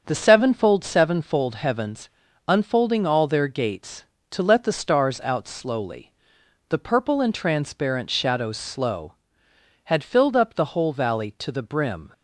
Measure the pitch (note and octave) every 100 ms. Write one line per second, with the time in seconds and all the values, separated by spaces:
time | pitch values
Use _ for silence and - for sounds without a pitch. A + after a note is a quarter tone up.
0 | - D#3 - G#3+ C4 A#3+ G#3+ G3 - F3+
1 | D#3+ F3 - D3+ B2+ A#2 C#3+ A#2 G#2+ G#2+
2 | - _ _ _ - G3 G3+ A#3 A#3 A3
3 | F3+ D#3 D3+ D3+ C#3+ C3 A2+ F#2+ - -
4 | _ _ _ - F#3 A#3+ A3+ - - D3
5 | C3+ B2 B2+ B2+ - - C3 A2+ F#2+ -
6 | - _ _ _ _ _ _ D#3 - A#3+
7 | B3+ C#4+ B3 - F3 D3+ D3 - C3+ C3
8 | G#2+ - C3+ B2 A2+ G#2+ - - B2 F#2+
9 | D#2 _ _ _ _ _ _ _ - D#3+
10 | - B3 C#4 B3 A3+ - D3+ F3 D#3+ C#3
11 | A#2+ A2+ G#2+ _ - C3 A2+ D3 C#3 F2
12 | D#2+ _